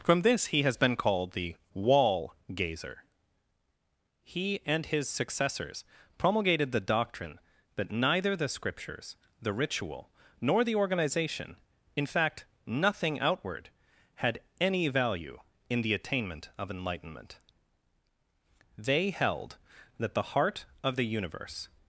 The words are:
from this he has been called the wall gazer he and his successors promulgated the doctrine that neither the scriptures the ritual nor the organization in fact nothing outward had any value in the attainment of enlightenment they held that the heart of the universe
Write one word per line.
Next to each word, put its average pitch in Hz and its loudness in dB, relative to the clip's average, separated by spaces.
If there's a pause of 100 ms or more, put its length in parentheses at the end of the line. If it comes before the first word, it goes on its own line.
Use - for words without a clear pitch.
from 170 6
this 226 4
he 147 2
has 135 2
been 123 4
called 92 0
the 85 -4 (200)
wall 101 4 (220)
gazer 80 -6 (1200)
he 190 -4
and 156 0
his 147 0
successors - -4 (320)
promulgated 175 4
the 104 0
doctrine 110 -2 (360)
that 95 -2
neither 165 2
the 156 -2
scriptures - -8 (260)
the 110 0
ritual 95 -4 (340)
nor 180 4
the 226 0
organization 175 0 (400)
in 147 0
fact - 0 (200)
nothing 156 0
outward 131 -2 (460)
had - 0 (180)
any 180 2
value 104 0 (320)
in 120 2
the 110 2
attainment 98 -4
of 98 -6
enlightenment 87 -8 (1400)
they 143 0
held 98 -2 (400)
that 113 -2
the - 0
heart 165 0 (180)
of 131 -2
the 127 0
universe - -6 (200)